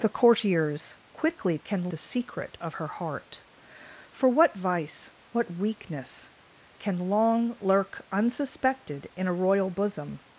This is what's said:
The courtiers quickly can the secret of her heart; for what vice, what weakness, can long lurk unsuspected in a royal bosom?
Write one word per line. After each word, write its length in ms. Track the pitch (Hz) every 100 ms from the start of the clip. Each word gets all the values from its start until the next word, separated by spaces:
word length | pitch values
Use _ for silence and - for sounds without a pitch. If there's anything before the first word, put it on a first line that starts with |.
The 80 | 220
courtiers 880 | - 233 226 208 170 151 147 - - -
quickly 460 | - 320 - 185 156 -
can 280 | 190 175
the 80 | 165
secret 600 | - 247 247 - - -
of 140 | 170
her 160 | - 156
heart; 540 | - 165 139 - - - - - - - - -
for 180 | - 262
what 240 | 247 330
vice, 580 | 196 185 175 151 - - - -
what 240 | 233 233
weakness, 760 | 170 208 214 - 151 - - - - - - - -
can 280 | 208 180 180
long 460 | 208 226 233 233 233
lurk 440 | 196 196 190 - -
unsuspected 1000 | 196 233 - 277 - 254 254 - 143 -
in 140 | - 185
a 60 |
royal 360 | 175 185 196 190
bosom? 480 | 180 208 180 147 143 -